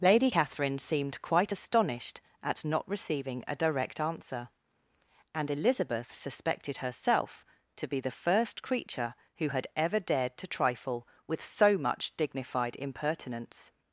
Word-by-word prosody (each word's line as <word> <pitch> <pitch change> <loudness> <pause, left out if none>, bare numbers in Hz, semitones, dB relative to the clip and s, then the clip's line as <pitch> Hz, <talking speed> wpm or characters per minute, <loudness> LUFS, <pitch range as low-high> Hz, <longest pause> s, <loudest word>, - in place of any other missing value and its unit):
Lady 230 +8 +8
Catherine 145 - +2
seemed 140 -1 0
quite 185 +5 +3
astonished 185 - +2 0.2
at - - -1
not 155 +1 0
receiving 140 - -2
a - - -2
direct 150 -2 0
answer; 145 -6 -3 0.8
and 150 -2 -1
Elizabeth 145 - +1
suspected 140 -2 -2
herself 125 -1 +1 0.3
to - - -4
be 140 - -2
the 130 - -2
first 200 - +2
creature 125 - -2 0.2
who 155 -3 0
had 130 -2 -2
ever 170 +7 +2
dared 130 -8 0
to 185 - -7
trifle 125 -3 0 0.2
with 160 0 -2
so 205 -2 +6
much - - -1
dignified 130 -5 -1
impertinence. 135 -3 -4
145 Hz, 135 wpm, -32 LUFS, 130-170 Hz, 0.8 s, Lady